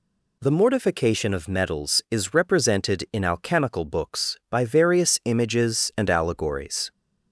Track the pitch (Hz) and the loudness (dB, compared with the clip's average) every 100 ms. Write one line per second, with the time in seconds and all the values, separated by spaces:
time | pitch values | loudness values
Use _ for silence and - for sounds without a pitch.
0 | _ _ _ _ 139 156 233 254 196 175 | _ _ _ _ 0 4 4 4 0 2
1 | 120 107 104 95 85 92 90 78 73 - | 0 2 0 -2 -2 -2 0 -2 -2 -4
2 | _ 113 92 160 180 185 123 98 101 95 | _ -4 0 0 2 2 2 0 0 -4
3 | - 110 92 85 - 170 131 - 78 85 | -4 -2 -2 -2 -2 -2 0 -4 -4 -4
4 | 76 - - - _ 117 120 156 170 180 | -4 -6 -6 -8 _ -2 2 4 4 2
5 | 170 - 123 117 117 117 117 110 - - | 2 0 0 0 0 0 0 0 -4 -2
6 | 98 85 82 82 78 69 71 - - _ | 2 2 0 -2 -4 -4 -6 -8 -8 _
7 | _ _ _ | _ _ _